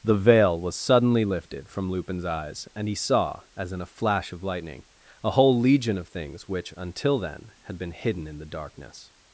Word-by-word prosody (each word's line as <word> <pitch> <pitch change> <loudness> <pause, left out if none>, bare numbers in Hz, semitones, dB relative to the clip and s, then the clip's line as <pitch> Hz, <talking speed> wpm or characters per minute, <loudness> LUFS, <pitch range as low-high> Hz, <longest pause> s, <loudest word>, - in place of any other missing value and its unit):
The 110 0 +4
veil 105 -4 +6
was 90 0 -5
suddenly 120 -3 +4
lifted 95 -4 -5
from 95 -1 -6
Lupin's 90 -1 -5
eyes 80 -4 -6
and 105 0 -6
he 105 - -3
saw, - - 0 0.2
as 95 -1 -7
in 90 - -7
a - - -8
flash 100 +2 -2
of 90 0 -13
lightning, 90 -5 -7 0.4
a - - 0
whole 130 -2 +6
legion 120 -4 +4
of 85 -3 -9
things 80 -7 -11
which, 90 -4 -6
until 95 - -1
then, 85 -8 -10
had - - -11
been 90 0 -8
hidden 90 -3 -4
in 75 -1 -13
the 75 - -13
darkness. 75 -2 -14
95 Hz, 200 wpm, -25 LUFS, 85-110 Hz, 0.4 s, veil